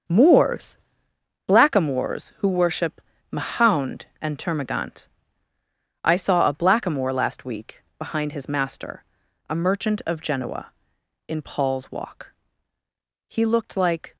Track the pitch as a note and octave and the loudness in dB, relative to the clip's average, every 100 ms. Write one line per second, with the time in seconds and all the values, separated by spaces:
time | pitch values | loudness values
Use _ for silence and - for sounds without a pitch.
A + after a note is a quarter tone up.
0 | _ F3 D#4 A#3+ - - - - _ _ | _ 6 8 8 6 -2 -10 -18 _ _
1 | _ _ _ _ - G3+ D4 G3 D3+ B2+ | _ _ _ _ 4 6 6 4 0 -2
2 | A2+ - - _ G3 F3+ F3 - E3 _ | -4 -6 -10 _ -2 2 0 0 -4 _
3 | _ _ _ D3+ - - A#3 D#3+ C3 - | _ _ _ -8 -8 2 4 4 -2 -8
4 | - _ D#3 D3 - D#3+ C3 A#2+ - - | -16 _ -6 -4 -4 -4 -4 -4 -6 -12
5 | - _ _ _ _ _ _ _ _ _ | -20 _ _ _ _ _ _ _ _ _
6 | - F3+ - F3 C#3+ D3 F3+ A3+ F3+ C#3+ | 0 0 2 4 2 2 2 2 0 -2
7 | C3 C3 A#2+ - B2+ G#2+ - - _ _ | -2 -2 -2 -4 -8 -8 -10 -20 _ _
8 | - D#3 D3 D3 C3+ C#3+ C3+ - - - | -6 -4 -4 -6 -4 -4 -4 -6 -14 -14
9 | _ _ _ _ _ E3 F3 G3 G#3+ G#3 | _ _ _ _ _ -2 0 0 -2 -2
10 | - E3 - C3 B2+ - - _ _ _ | -4 -4 -4 -4 -4 -8 -12 _ _ _
11 | _ _ - D#3 - - C3+ C3+ - - | _ _ -8 -8 -6 -2 -2 -2 -6 -10
12 | - - - _ _ _ _ _ _ _ | -10 -14 -20 _ _ _ _ _ _ _
13 | _ _ _ - A3+ A3+ - G3 F3+ E3+ | _ _ _ -2 2 0 0 0 0 0
14 | - | -6